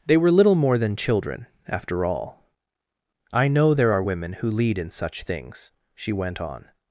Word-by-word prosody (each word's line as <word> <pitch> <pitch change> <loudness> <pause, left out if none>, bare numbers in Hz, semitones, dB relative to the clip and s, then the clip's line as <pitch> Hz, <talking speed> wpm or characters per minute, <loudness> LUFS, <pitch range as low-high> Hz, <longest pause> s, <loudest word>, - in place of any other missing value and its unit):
They 155 - +5
were 175 +1 +4
little 200 +2 +7
more 135 -7 +3
than 110 -3 -1
children, - - -2 0.2
after 90 0 -4
all. 90 +1 -6 0.8
"I 125 +3 +3
know 150 +2 +4
there 120 -6 +3
are 95 -3 +2
women 90 -2 -5
who 115 +3 -4
lead 110 -1 0
in 85 -2 -6
such - - -6
things," - - -10 0.2
she 110 - -6
went 90 -2 -5
on. 80 -7 -10
110 Hz, 185 wpm, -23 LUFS, 90-140 Hz, 0.8 s, little